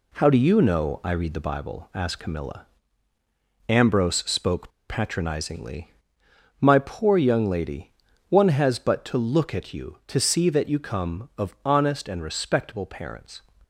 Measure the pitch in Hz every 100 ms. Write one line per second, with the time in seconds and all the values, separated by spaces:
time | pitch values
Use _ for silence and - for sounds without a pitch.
0 | _ - 147 131 139 220 123 82 76 69
1 | 90 87 85 78 76 71 67 50 - 92
2 | 87 - - 78 69 - - _ _ _
3 | _ _ _ _ _ _ - 113 120 101
4 | 87 - - - 95 87 - _ _ -
5 | 104 - 82 78 - 82 57 73 - _
6 | _ _ _ _ _ _ 135 139 139 -
7 | 214 190 127 117 107 90 76 71 - _
8 | _ _ _ 185 202 139 139 120 - 98
9 | - 131 117 151 - 95 - 76 64 -
10 | - 139 - 170 175 147 - 147 - 101
11 | 87 87 120 - 98 _ 135 143 143 143
12 | - 90 78 - - 147 - 104 92 -
13 | 71 57 - - _ _